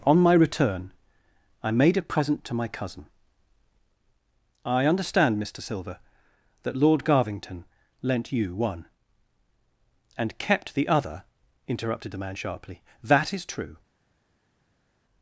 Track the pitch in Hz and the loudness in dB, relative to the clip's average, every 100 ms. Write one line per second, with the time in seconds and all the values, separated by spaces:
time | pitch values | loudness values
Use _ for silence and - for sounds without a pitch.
0 | - 165 175 175 160 - 127 92 92 _ | 6 6 6 6 4 2 0 0 -10 _
1 | _ _ _ _ _ _ 110 113 151 185 | _ _ _ _ _ _ -2 4 4 2
2 | - - 143 147 - 117 113 - 95 - | -2 -2 0 -2 -4 -6 -6 -8 -10 -10
3 | 73 _ _ _ _ _ _ _ _ _ | -20 _ _ _ _ _ _ _ _ _
4 | _ _ _ _ _ _ 123 127 139 185 | _ _ _ _ _ _ -2 2 2 0
5 | 185 196 143 104 104 - - 104 87 - | 0 2 2 2 -4 -10 -10 -8 -8 -14
6 | _ _ _ _ _ _ 135 131 151 156 | _ _ _ _ _ _ -8 2 4 4
7 | 151 139 110 98 - 90 - _ _ _ | 4 2 2 -6 -10 -14 -16 _ _ _
8 | 127 123 117 123 98 92 113 85 76 _ | -2 -2 -2 -2 -2 -2 -4 -4 -14 _
9 | _ _ _ _ _ _ _ _ _ _ | _ _ _ _ _ _ _ _ _ _
10 | _ - 113 - - 196 - - 147 156 | _ -6 -6 -6 -2 -2 0 -4 0 0
11 | 82 80 _ _ _ _ - 117 113 113 | 0 -14 _ _ _ _ -8 -6 -4 -6
12 | 107 95 98 95 101 85 - 92 _ _ | -8 -8 -8 -8 -8 -10 -14 -18 _ _
13 | 110 139 151 190 - - 82 82 _ _ | 2 2 2 -8 -10 -10 -10 -14 _ _
14 | _ _ _ _ _ _ _ _ _ _ | _ _ _ _ _ _ _ _ _ _
15 | _ _ | _ _